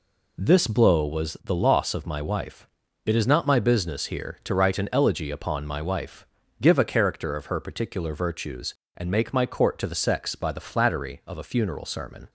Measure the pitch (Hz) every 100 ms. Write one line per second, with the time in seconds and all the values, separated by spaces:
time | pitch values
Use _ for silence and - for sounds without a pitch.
0 | _ _ _ - 104 180 - 107 110 82
1 | 76 78 80 - - 87 123 90 - 85
2 | 76 73 73 101 - - - _ _ _
3 | - 113 107 156 143 135 107 120 87 69
4 | - 73 - - - 92 95 98 101 135
5 | 135 85 76 71 - 73 73 71 80 92
6 | - - - _ _ _ 156 151 120 120
7 | 98 - 78 73 - 87 - - 113 95
8 | 82 76 87 82 76 64 64 - _ -
9 | 87 104 117 131 127 - 117 - 90 -
10 | - 98 - - 82 76 - 117 117 80
11 | 67 69 - 82 76 123 104 76 - -
12 | 67 - -